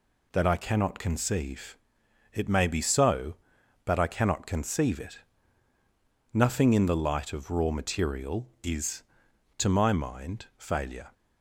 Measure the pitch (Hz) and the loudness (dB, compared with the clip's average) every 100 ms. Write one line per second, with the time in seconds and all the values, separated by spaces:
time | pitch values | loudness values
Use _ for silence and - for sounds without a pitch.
0 | _ _ _ 92 87 87 - 107 98 - | _ _ _ 2 2 2 0 0 0 -2
1 | 92 80 - 101 69 67 - - _ _ | -4 -4 -2 -4 -4 -10 -16 -20 _ _
2 | _ _ _ - 101 98 90 80 - - | _ _ _ -6 0 2 4 2 0 4
3 | 135 69 67 - _ _ _ _ - 85 | 4 2 -6 -12 _ _ _ _ -2 0
4 | 85 - 107 85 - 82 78 - 147 78 | 0 2 0 0 -2 -6 -2 0 0 -2
5 | - - _ _ _ _ _ _ _ _ | -8 -16 _ _ _ _ _ _ _ _
6 | _ _ _ 107 123 127 131 110 92 82 | _ _ _ 2 2 4 4 6 4 2
7 | 76 73 - 78 76 85 80 76 - - | 0 -2 -4 -10 -4 0 0 -2 -4 -2
8 | 80 67 67 98 123 _ 85 78 - - | -2 -2 -6 -6 -8 _ -4 -4 -4 -10
9 | _ _ _ _ _ - 101 95 110 92 | _ _ _ _ _ -2 2 4 4 2
10 | 65 60 71 107 - _ - 82 64 62 | -2 -10 -10 -10 -12 _ -6 -4 -4 -12
11 | 60 _ _ _ | -16 _ _ _